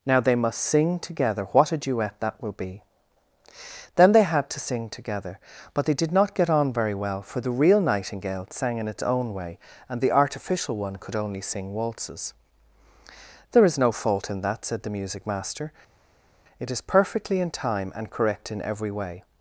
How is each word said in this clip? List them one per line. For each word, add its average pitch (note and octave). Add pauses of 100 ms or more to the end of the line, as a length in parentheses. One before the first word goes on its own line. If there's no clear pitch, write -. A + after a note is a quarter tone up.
'Now, C3
they B2
must A#2
sing D#3+
together; A#2
what D3
a E3
duet A#2
that -
will G#2+
be.' F#2+ (1120)
Then F#3
they A3
had D#3+
to -
sing A#2
together, G#2 (340)
but C#3+
they D#3
did D#3
not G3
get F3
on D3
very A2
well, G2+
for A#2+
the B2
real E3
nightingale G2
sang A#2+
in A2
its G#2+
own B2
way, F2+ (300)
and B2
the B2+
artificial C#3
one G2
could -
only G#2
sing G2
waltzes. A2 (1160)
'There A#3
is E3
no B2+
fault G2+
in G2
that,' G2
said A2
the G#2
music G2
master; G#2+ (880)
'it B2+
is B2+
perfectly F#3+
in E3+
time G2+
and A2
correct A2
in G#2+
every G#2
way!' G2 (160)